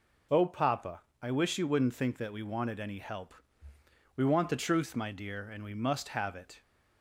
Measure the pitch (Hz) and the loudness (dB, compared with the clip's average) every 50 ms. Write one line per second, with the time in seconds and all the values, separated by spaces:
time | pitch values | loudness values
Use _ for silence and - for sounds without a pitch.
0 | _ _ _ _ _ _ 143 165 180 175 - - 160 131 117 113 - 92 87 - | _ _ _ _ _ _ 6 6 6 4 2 2 4 4 4 2 -2 -10 -10 -10
1 | _ _ _ _ - 120 127 135 131 131 - - 175 143 147 147 135 123 - - | _ _ _ _ -4 -2 2 2 2 0 0 -2 0 2 4 4 4 2 2 2
2 | 135 123 120 - 117 107 104 107 110 104 107 117 120 117 110 98 107 104 101 95 | -2 -2 0 -2 -6 -6 -6 -8 -6 -4 -2 -2 -2 -2 -4 -4 -6 -8 -8 -10
3 | - - 110 95 92 - - - _ _ _ _ - - - _ _ _ _ _ | -8 -8 -8 -8 -8 -12 -18 -20 _ _ _ _ -20 -20 -20 _ _ _ _ _
4 | _ _ _ - 131 135 151 170 170 160 151 123 - - - 120 117 - - 120 | _ _ _ 2 4 4 6 4 4 2 -2 -2 0 2 2 2 0 -2 -4 -4
5 | 110 107 104 92 104 101 101 101 101 107 110 104 104 104 104 107 113 131 147 143 | -4 -4 -6 -8 -8 -8 -8 -8 -10 -10 -10 -10 -8 -8 -4 0 0 0 0 0
6 | - - - 123 101 101 92 90 87 - - - _ _ _ _ _ _ _ _ | -4 -4 -4 -2 -2 -2 -6 -10 -16 -16 -20 -20 _ _ _ _ _ _ _ _